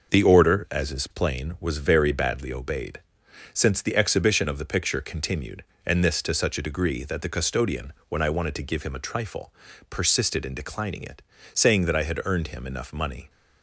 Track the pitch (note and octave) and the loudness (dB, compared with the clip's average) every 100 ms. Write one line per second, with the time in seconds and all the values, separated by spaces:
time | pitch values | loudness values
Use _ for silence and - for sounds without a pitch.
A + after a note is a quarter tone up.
0 | _ G2+ F#2+ F2+ E2 F#2+ - D2 C#2 C2+ | _ 6 10 10 8 4 0 -4 -4 -6
1 | - - E2 B1+ D2 F2 E2+ D2+ D2 D#2+ | -8 -2 -2 -2 -6 -6 -4 -2 4 4
2 | D2 C2+ C2 B1 B1+ B1 C2+ C#2 G1+ - | 4 2 -2 -2 -8 -8 -6 -6 -8 -14
3 | _ _ _ - - - A2+ F#2+ - G#2 | _ _ _ -20 -10 2 2 2 0 0
4 | G#2 G2 G#2+ - D#2 C#2+ C#2 F#2+ - C#2 | 2 4 4 2 0 -4 -2 -2 -2 -4
5 | - D#2+ - E2+ A1+ G1+ - _ - F2 | -4 -8 -4 -6 -6 -12 -18 _ -2 2
6 | F2 - - - D#2+ - D2+ D2 E2+ B1 | 2 2 -2 -2 -2 -2 -6 -2 -2 -2
7 | C2+ D#2 D#2+ F2+ - A#2 A2+ B1+ B1+ - | -6 -6 -4 -4 -2 0 0 -2 -8 -18
8 | _ D#2+ D#2 D#2+ E2 D2 D2 D#2+ - C2 | _ -2 0 0 -2 -4 -6 -4 -4 -8
9 | - A#2 A2 - - _ - - - - | -6 -6 -6 -10 -12 _ -20 -20 -12 -4
10 | F2+ - G#2 - C#2 B1 - - G#2+ - | 0 2 0 -2 -4 -8 -10 -6 -6 -8
11 | D2 - _ _ - - B2 G#2 E2+ D#2 | -12 -16 _ _ -8 2 4 6 4 0
12 | D2+ D#2+ - F#2 D#2 - B1+ C2 B1 D2+ | 0 -4 -2 -2 -2 -8 -8 -8 -8 -6
13 | D2 C2 - _ _ _ | -6 -8 -16 _ _ _